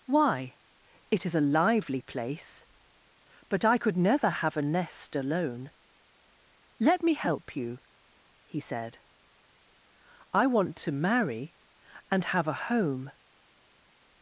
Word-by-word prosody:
"Why, 260 - +2 0.6
it 200 -4 +1
is 175 - -3
a 160 - +4
lively 155 - +3
place, 135 +6 -7 0.8
but 200 +1 0
I 230 +3 +7
could 215 -5 0
never 210 +6 +4
have 160 -3 -1
a 150 - +1
nest 155 0 -2
alone." 140 -2 -3 1.1
"Let 355 +1 +4
me 330 -1 +4
help 165 - -3
you," 120 0 -5 0.7
he - - -7
said. 115 0 -7 1.3
"I 255 - +5
want 205 - +2
to 165 - -3
marry 170 - 0 0.6
and 190 -2 +2
have 175 -3 +1
a 155 - -3
home." 140 - 0
170 Hz, 120 wpm, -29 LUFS, 140-220 Hz, 1.3 s, I